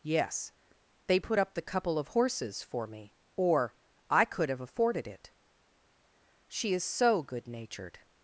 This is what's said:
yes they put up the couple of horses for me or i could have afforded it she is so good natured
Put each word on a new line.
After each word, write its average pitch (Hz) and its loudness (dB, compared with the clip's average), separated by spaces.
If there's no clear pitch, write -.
yes 151 -2
they 185 4
put 202 0
up 196 0
the 170 -6
couple 175 -2
of 143 -4
horses 233 0
for 117 -6
me 110 -16
or 160 2
i 170 6
could 151 -2
have 131 -4
afforded 214 -2
it - -16
she 208 -2
is 180 0
so 226 2
good 123 -8
natured 113 -12